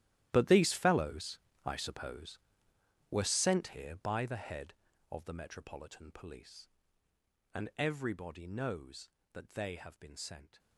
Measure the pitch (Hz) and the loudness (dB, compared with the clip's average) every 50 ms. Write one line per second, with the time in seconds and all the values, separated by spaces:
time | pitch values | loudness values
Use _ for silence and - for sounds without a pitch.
0 | _ _ _ _ _ _ - 127 120 - 180 202 170 - - - - 180 180 - | _ _ _ _ _ _ 6 6 10 10 10 10 10 6 2 4 6 6 6 6
1 | 80 73 - 78 - - - - _ _ _ _ _ 71 69 71 - - - - | 4 0 -4 -6 -8 -8 -10 -12 _ _ _ _ _ -4 -4 -4 -6 -6 -6 -6
2 | - 65 62 69 78 - - - _ _ _ _ _ _ _ _ _ _ _ _ | -8 -8 -8 -10 -12 -14 -16 -18 _ _ _ _ _ _ _ _ _ _ _ _
3 | _ _ - 104 98 - - - - 185 190 180 - - - - 69 71 85 95 | _ _ 0 0 2 2 2 2 4 4 4 4 2 -4 -12 -10 -10 -10 -10 -6
4 | - 104 107 113 123 120 123 107 - - 87 73 71 - - _ _ _ _ _ | -4 -2 -2 0 -2 -2 -4 -8 -6 -8 -8 -8 -8 -10 -16 _ _ _ _ _
5 | _ _ - 80 - 87 85 82 78 - - - - - 73 69 73 85 - - | _ _ -10 -8 -8 -8 -10 -8 -10 -10 -12 -14 -14 -12 -14 -14 -14 -14 -16 -16
6 | 80 78 - - - 85 71 62 - - - - - _ _ _ _ _ _ _ | -18 -18 -16 -14 -12 -12 -12 -14 -16 -18 -20 -20 -20 _ _ _ _ _ _ _
7 | _ _ _ _ _ _ _ _ _ _ _ 95 104 - _ - 143 156 151 143 | _ _ _ _ _ _ _ _ _ _ _ -6 -6 -6 _ -2 -2 -2 -2 -2
8 | 135 120 104 82 90 85 78 85 85 90 98 117 135 131 98 78 69 65 - - | -2 -4 -2 -4 -6 -10 -8 -10 -10 -8 -6 -4 -2 -2 -4 -4 -8 -14 -16 -16
9 | - _ _ _ _ _ - 87 - - - 110 104 98 90 82 - 85 76 _ | -16 _ _ _ _ _ -16 -16 -14 -10 -6 -4 -4 -4 -4 -8 -10 -14 -14 _
10 | - 73 73 - - - 87 71 73 - - - _ _ _ | -18 -16 -12 -12 -10 -10 -12 -14 -18 -20 -20 -20 _ _ _